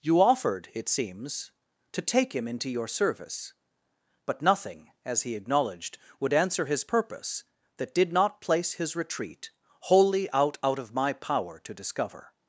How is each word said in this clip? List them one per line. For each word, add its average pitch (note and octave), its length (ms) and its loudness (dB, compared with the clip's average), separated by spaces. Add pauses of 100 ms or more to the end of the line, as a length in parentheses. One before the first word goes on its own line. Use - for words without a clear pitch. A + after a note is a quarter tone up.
You E3 160 4
offered, F3+ 540 2
it - 160 -6
seems, A2 600 -6 (400)
to - 100 -6
take C4 320 0
him A#2 140 -4
into B2 220 -6
your A#2 180 -4
service; - 640 -4 (760)
but - 160 -4
nothing, G#2 500 0 (120)
as B2 200 -2
he A#2+ 120 -6
acknowledged, G#2 640 -2 (240)
would C3+ 100 0
answer E3+ 360 2
his C#3+ 180 -2
purpose, - 600 -4 (320)
that - 180 -6
did F3 180 4
not G3 260 2
place E3+ 340 0
his D#3+ 220 -4
retreat - 540 -8 (400)
wholly F#3+ 420 6
out C#3+ 340 2
out C3+ 140 2
of A2+ 140 -10
my C3+ 200 0
power F#2+ 480 -4
to - 120 -12
discover." - 600 -8 (160)